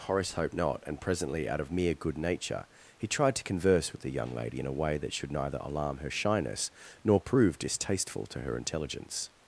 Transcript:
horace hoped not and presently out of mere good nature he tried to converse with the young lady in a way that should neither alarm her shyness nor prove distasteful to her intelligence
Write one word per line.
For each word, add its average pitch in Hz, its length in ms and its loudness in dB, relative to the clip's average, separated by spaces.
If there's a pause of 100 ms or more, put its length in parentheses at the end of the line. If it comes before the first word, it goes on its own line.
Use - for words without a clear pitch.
horace 95 320 0
hoped 80 200 0
not 82 320 0
and 73 160 -6
presently 80 480 0
out 71 100 -2
of 73 120 -4
mere 87 220 2
good 76 240 -2
nature 80 500 -2 (300)
he 113 100 -6
tried 135 280 2
to - 80 -4
converse 90 480 4
with - 100 -12
the 67 100 -4
young 62 220 -4
lady 58 260 -4
in 65 60 -4
a 67 60 -2
way 76 260 0
that - 160 -4
should - 180 -6
neither 69 300 -2
alarm 73 380 -2
her 71 100 -6
shyness 92 640 0 (320)
nor 104 160 8
prove 113 400 4
distasteful - 680 -2
to - 120 -8
her 60 180 -2
intelligence - 760 -6 (160)